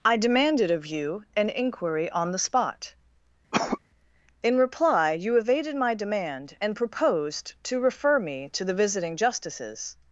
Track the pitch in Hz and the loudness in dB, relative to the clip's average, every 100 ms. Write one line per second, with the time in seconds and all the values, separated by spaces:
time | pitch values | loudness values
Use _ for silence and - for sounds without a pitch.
0 | 220 233 233 247 302 294 185 170 151 156 | 4 4 4 4 4 4 2 0 -2 -4
1 | 147 196 214 208 208 - 254 - 170 156 | -4 -6 -4 0 0 0 -4 -2 -2 -2
2 | 170 175 170 185 - 254 170 - - _ | -2 -2 -2 -2 0 2 0 -4 -16 _
3 | _ _ _ _ _ - - - _ _ | _ _ _ _ _ -4 -2 -6 _ _
4 | _ _ _ _ 233 254 254 - 330 196 | _ _ _ _ 0 2 2 2 2 4
5 | 156 160 202 240 220 277 311 285 247 220 | 2 0 2 2 4 0 0 -2 -2 -2
6 | 202 208 165 135 143 - 208 208 233 - | -2 -2 -4 -8 -12 -6 -4 -2 -4 0
7 | 302 170 147 - - - - 254 254 - | 2 2 -2 -6 -12 -14 -6 0 0 2
8 | 285 285 170 135 139 - 190 185 208 196 | 2 2 0 -8 -8 -6 -2 0 0 0
9 | 170 165 233 - 165 - 110 110 - - | -4 0 0 0 -10 -10 -10 -10 -14 -14
10 | _ | _